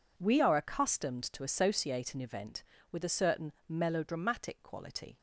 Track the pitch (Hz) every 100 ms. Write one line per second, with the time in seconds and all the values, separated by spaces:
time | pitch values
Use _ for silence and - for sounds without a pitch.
0 | _ _ 185 269 240 151 - - 277 -
1 | 139 123 - - 135 - 190 208 147 127
2 | 123 139 127 104 104 - - - _ 170
3 | 170 - 175 - 156 - - 165 170 165
4 | 156 165 196 240 - - - 98 87 -
5 | - -